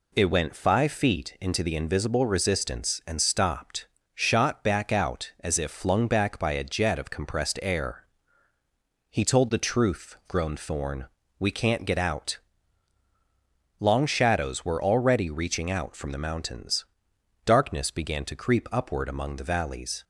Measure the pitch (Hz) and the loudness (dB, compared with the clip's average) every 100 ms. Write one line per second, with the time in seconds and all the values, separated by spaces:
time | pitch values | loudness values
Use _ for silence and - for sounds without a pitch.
0 | _ - 95 90 78 - - 104 147 - | _ 0 4 2 0 0 4 4 2 2
1 | 139 90 - - 95 87 82 80 80 95 | 0 0 -4 -6 -4 -2 -2 -2 0 0
2 | 110 123 127 92 - 95 - 60 - - | 2 0 2 2 2 0 -2 -4 -4 -6
3 | - 80 - - 92 76 - - - _ | -6 -2 0 2 0 -2 -10 -14 -14 _
4 | _ - - 113 139 - 107 101 - 104 | _ -4 2 2 2 0 0 0 0 0
5 | 76 62 - _ 87 85 76 - 92 98 | 0 -4 -12 _ -2 -2 -2 -2 2 2
6 | 117 113 101 - 82 71 69 - 107 69 | 4 2 2 -2 -2 -2 -4 0 0 0
7 | 65 - 73 80 71 - 98 85 65 - | -6 -8 -4 -2 -2 -2 -2 -2 -2 -8
8 | _ _ _ _ _ _ _ _ _ _ | _ _ _ _ _ _ _ _ _ _
9 | _ - 107 127 127 113 - 120 113 80 | _ -2 4 4 4 0 0 2 2 0
10 | - - - 92 80 73 - 76 69 69 | -10 -20 -4 -2 -2 -4 -6 -4 -4 -6
11 | 65 _ _ _ 101 - 113 117 98 87 | -10 _ _ _ -4 0 0 0 -2 0
12 | 87 73 - - _ _ _ _ _ _ | 0 -2 -8 -10 _ _ _ _ _ _
13 | _ _ _ _ _ _ _ _ 104 113 | _ _ _ _ _ _ _ _ 4 4
14 | 147 - 120 98 69 65 87 82 95 120 | 2 4 4 4 0 -4 -2 0 2 2
15 | 123 123 87 73 85 - 82 95 67 - | 4 2 0 -2 -4 -2 -2 -4 -4 -8
16 | 73 69 78 80 - 58 - - - _ | -8 -4 -4 -4 -8 -10 -6 -6 -6 _
17 | _ _ _ _ - 117 139 71 69 - | _ _ _ _ 4 4 4 -4 -4 -4
18 | 80 73 71 - - 117 - 120 - 69 | -4 -4 -6 -6 0 0 0 -6 -4 -4
19 | 67 67 71 69 69 87 76 64 64 - | -4 -4 -6 -6 -4 -2 -2 -8 -10 -10